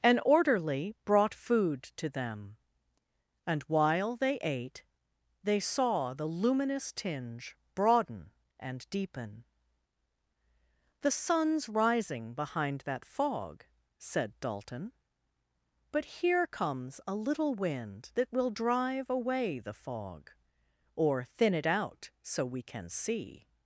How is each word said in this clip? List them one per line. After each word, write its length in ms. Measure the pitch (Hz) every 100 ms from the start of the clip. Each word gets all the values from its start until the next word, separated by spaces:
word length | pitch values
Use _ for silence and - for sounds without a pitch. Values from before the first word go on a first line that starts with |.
An 160 | 240 247
orderly 680 | - 311 320 214 156 139 185 -
brought 280 | - 208 208
food 500 | - - 233 185 135
to 260 | - - 156
them, 480 | 139 120 107 101 110 _ _ _ _ _ _ _ _
and 160 | - 156
while 520 | - 156 151 170 208
they 240 | 240 262 277
ate 440 | 160 131 123 - _ _ _ _ _ _
they 160 | 196 208
saw 560 | - - 247 190 127
the 100 | 135
luminous 680 | 156 165 226 269 277 277 -
tinge 640 | - 190 143 120 117 - - _
broaden 560 | - 208 233 202 107 76 _ _ -
and 300 | 131 127 -
deepen. 560 | 196 190 - 110 107 - _ _ _ _ _ _ _ _ _ _ _ _ _ _ _
"The 100 | 285
sun's 580 | - - 330 311 320 254
rising 640 | 214 226 233 - 127 113
behind 480 | 120 147 165 143 139 -
that 180 | 131
fog," 600 | - - 294 180 92 73 - _ _ _
said 340 | - 165 110 -
Dalton, 540 | 131 101 - 123 208 _ _ _ _ _ _ _ _ _ _
"but 140 | 294
here 420 | - - 349 359 349
comes 520 | - 165 131 127 -
a 80 | -
little 400 | 202 220 302 302
wind 580 | 220 185 135 110 98 -
that 160 | - 254
will 180 | 254 254
drive 580 | 208 233 247 254 262 254
away 520 | 254 240 262 233 131
the 140 | 101
fog 580 | 107 - 117 98 80 - - _ _ _ _ _
or 280 | - 156 131
thin 300 | 123 - 226
it 140 | 170 160
out 420 | 196 180 - - _
so 200 | - -
we 200 | 127 127
can 260 | - 117 87
see." 560 | - - 226 98 67 _ _